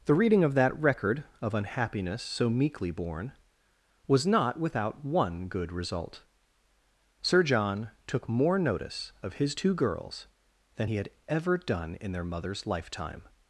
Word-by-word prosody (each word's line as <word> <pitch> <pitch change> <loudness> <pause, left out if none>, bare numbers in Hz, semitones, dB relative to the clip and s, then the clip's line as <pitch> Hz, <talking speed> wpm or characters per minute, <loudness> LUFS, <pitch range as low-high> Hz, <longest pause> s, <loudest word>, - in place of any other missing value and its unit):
The 145 - +6
reading 215 0 +7
of 145 -3 +3
that 130 -1 +5
record 150 0 +2 0.2
of 110 - -2
unhappiness, 105 -1 -2
so 120 - 0
meekly 125 - 0
borne, 85 -1 -7 0.7
was 135 -1 +5
not 210 -4 +3
without 145 -4 -2
one 95 - 0
good 90 -2 -5
result. 85 -1 -6 1.0
Sir 180 +1 +6
John 110 - +1 0.2
took 130 - -3
more 140 +11 +3
notice 160 -10 -2
of - - -7
his 145 0 0
two 190 +6 +2
girls 170 - -3 0.5
than 110 - -2
he 110 -1 -1
had 100 - -5 0.2
ever 165 +4 +2
done 90 - -4
in 100 -3 -8
their 90 -1 -5
mother's 90 +3 -6
lifetime. - - -6
120 Hz, 150 wpm, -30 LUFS, 95-155 Hz, 1.0 s, reading